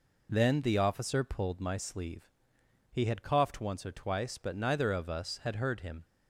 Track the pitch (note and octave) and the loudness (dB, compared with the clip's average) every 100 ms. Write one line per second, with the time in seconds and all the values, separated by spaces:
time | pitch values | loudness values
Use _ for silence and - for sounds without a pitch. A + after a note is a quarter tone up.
0 | _ _ - G#2+ A#2+ D3 B2+ G2+ G2 - | _ _ -2 4 4 4 4 4 4 2
1 | A#2+ C3+ C3 - F#2 F2+ F#2 G2 - G2 | 0 0 0 -2 -2 -2 -2 -2 -6 -6
2 | E2+ E2+ _ _ _ _ _ _ _ - | -6 -8 _ _ _ _ _ _ _ 0
3 | A#2 A2+ - D3 C#3 - G#2 F#2+ G2 - | 0 0 2 2 2 0 -4 -4 -6 -6
4 | - F#2+ B2 - G2+ F#2 A#2 D3 A#2+ F#2 | -2 -2 -2 -6 -6 -2 -2 2 2 2
5 | E2+ E2 - - A#2+ G#2 C3 A#2 F2 D#2+ | 0 -4 -4 -6 -4 -2 -2 -4 -8 -10
6 | - _ | -14 _